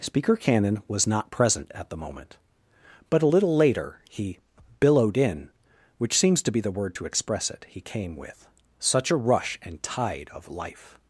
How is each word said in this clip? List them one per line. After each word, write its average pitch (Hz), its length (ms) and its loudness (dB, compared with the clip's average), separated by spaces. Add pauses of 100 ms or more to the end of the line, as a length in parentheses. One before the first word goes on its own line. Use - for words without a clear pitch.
Speaker - 340 0
Cannon 104 520 2
was 104 180 -2
not 107 240 -2
present 101 460 0
at - 160 -12
the 82 40 -8
moment; 73 440 -12 (720)
but 160 100 4
a 160 60 4
little 165 320 4
later 123 420 2 (100)
he 98 300 -8 (400)
"billowed" 127 380 4
in 92 340 -2 (460)
which 117 200 -2
seems 185 260 4
to 127 80 0
be 110 100 0
the 101 100 -4
word 95 240 -6
to 85 100 -10
express - 440 -4
it - 200 -14
he 76 100 -16
came 87 380 -10
with - 300 -18 (300)
such - 320 0
a 175 60 2
rush 120 460 0
and 85 200 -14
tide 87 520 -6
of - 160 -16
life. 85 500 -14 (100)